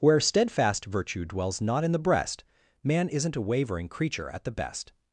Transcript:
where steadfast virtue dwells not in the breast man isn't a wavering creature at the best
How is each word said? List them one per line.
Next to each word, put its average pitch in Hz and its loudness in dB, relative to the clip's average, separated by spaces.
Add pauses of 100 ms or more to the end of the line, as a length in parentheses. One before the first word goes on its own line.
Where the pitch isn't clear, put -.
where 151 6
steadfast 147 2
virtue 95 -4
dwells 92 -4
not 117 0
in 165 0
the 170 2
breast 160 0 (400)
man 165 2
isn't 151 -2
a 131 -2
wavering 101 -2
creature - -4
at - -10
the 117 -4
best - -8 (200)